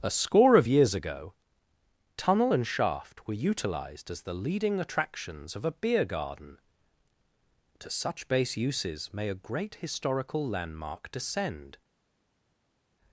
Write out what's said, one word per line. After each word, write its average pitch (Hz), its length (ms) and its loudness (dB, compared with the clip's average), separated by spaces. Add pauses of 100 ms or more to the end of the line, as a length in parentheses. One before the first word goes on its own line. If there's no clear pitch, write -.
A 98 60 -2
score 247 460 6
of 135 120 8
years 123 280 6
ago, 76 400 -6 (800)
tunnel 220 380 4
and 123 160 2
shaft - 600 -2
were 110 60 -4
utilized 92 800 -2
as 85 120 -8
the 90 120 -8
leading 196 440 -2
attractions 82 800 -6
of 107 80 -8
a 165 60 0
beer 220 340 0
garden 73 540 -6 (1200)
to - 100 -16
such - 400 -6
base 131 300 2
uses 110 540 -4
may 104 160 -4
a 98 60 -2
great 143 420 -8
historical 139 680 -2
landmark 80 640 -6
descend! 101 680 -6 (1300)